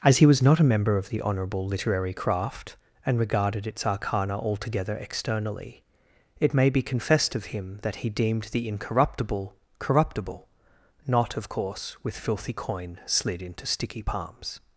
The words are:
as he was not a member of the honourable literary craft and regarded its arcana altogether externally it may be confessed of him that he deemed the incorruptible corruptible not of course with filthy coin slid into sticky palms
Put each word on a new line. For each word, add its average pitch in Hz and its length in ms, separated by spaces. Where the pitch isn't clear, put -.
as 135 140
he 156 80
was 143 160
not 143 180
a 143 120
member 104 260
of 95 120
the 110 120
honourable 95 460
literary 95 460
craft - 640
and 123 140
regarded 104 480
its - 180
arcana 98 480
altogether 104 640
externally 107 880
it 151 160
may 135 160
be 131 120
confessed - 540
of 107 100
him 98 360
that 107 160
he 117 120
deemed 110 360
the 117 240
incorruptible 104 840
corruptible - 680
not 120 300
of 104 140
course - 520
with - 160
filthy 110 360
coin 90 520
slid 92 360
into 87 240
sticky - 380
palms - 580